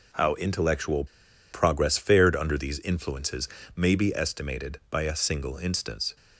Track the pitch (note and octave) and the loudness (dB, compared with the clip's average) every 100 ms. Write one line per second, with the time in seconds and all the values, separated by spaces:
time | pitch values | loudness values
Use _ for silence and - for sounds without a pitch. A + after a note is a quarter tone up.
0 | _ - D#2 D2+ F2+ F#2 D#2+ D#2 - D2 | _ 0 0 2 -2 2 2 2 0 -2
1 | C#2 _ _ _ _ - E2+ D2 D2 - | -2 _ _ _ _ 2 2 4 0 0
2 | - G2+ F#2 D#2 D#2 C#2+ C#2 D2 - E2+ | 4 8 8 4 -2 -2 -4 -6 -4 -4
3 | - C2+ - B1+ - - - - F2+ F#2+ | -4 -6 -6 -6 -10 -12 -14 0 2 2
4 | G2+ - D#2+ - C#2+ B1+ C#2 - _ D#2 | 2 0 -4 -4 -8 -6 -8 -12 _ -4
5 | D#2 D2+ - D2+ C2 C2+ F2+ F2+ - G#1+ | -2 -2 -2 -2 -4 -4 -4 -4 -6 -8
6 | - - _ | -8 -8 _